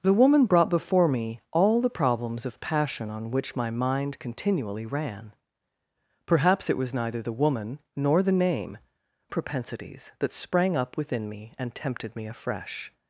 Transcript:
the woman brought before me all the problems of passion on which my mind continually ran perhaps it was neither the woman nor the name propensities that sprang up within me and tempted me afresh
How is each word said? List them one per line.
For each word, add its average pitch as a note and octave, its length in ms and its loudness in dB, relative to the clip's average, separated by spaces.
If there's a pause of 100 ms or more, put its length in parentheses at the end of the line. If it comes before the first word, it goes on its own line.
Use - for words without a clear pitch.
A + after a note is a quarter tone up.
the F#3+ 100 6
woman C4+ 320 8
brought F3 240 4
before F3 380 4
me A#2 340 -2 (100)
all G#3 280 4
the A#3+ 100 0
problems A#2+ 560 0
of B2+ 140 -8
passion D3 520 -2
on A2 180 -6
which C3 260 -2
my A#2+ 140 -2
mind C3 480 -2
continually A2+ 680 -2
ran A2 500 -6 (920)
perhaps E3+ 460 2
it - 60 0
was B2 160 -4
neither A#2 280 -2
the A#2 100 -4
woman A#2+ 480 -2 (160)
nor C#3+ 280 2
the F#3+ 80 2
name F3 480 0 (480)
propensities - 920 -8
that C#3 140 -2
sprang F3+ 420 0
up B2+ 220 -2
within A#2 320 -4
me G#2+ 300 -12
and B2 160 -4
tempted A#2+ 400 -6
me A2 100 -8
afresh - 680 -8 (180)